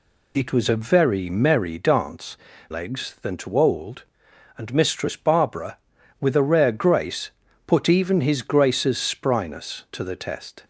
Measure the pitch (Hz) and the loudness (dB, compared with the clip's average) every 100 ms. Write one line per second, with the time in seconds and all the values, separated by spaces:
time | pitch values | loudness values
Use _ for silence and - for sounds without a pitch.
0 | _ _ _ 139 123 127 110 113 113 180 | _ _ _ -6 0 0 0 -2 2 4
1 | 151 98 90 92 143 143 90 82 156 135 | 4 0 -2 0 2 2 0 -2 2 2
2 | 73 - - - - - - 80 90 127 | 0 -12 -18 -20 -20 -20 -12 -10 -8 -10
3 | - - 107 90 - 110 151 82 87 131 | -12 -10 -8 -8 -2 2 2 0 -8 -16
4 | _ _ _ _ - - 110 135 151 - | _ _ _ _ -20 -14 -2 0 0 0
5 | - - - 165 139 82 87 - _ _ | -6 -2 0 2 0 -4 -12 -14 _ _
6 | _ _ 139 139 139 165 135 110 180 147 | _ _ 0 2 4 4 4 4 2 2
7 | 82 - - _ _ _ - 160 - 180 | 0 -10 -12 _ _ _ 0 2 4 2
8 | 180 190 135 143 - 147 135 123 139 120 | 2 0 2 -2 0 2 4 2 -2 -2
9 | - - 139 117 85 78 - - _ - | -6 -4 0 0 -2 -10 -14 -16 _ -10
10 | 92 90 - 76 - - | -8 -8 -8 -10 -12 -20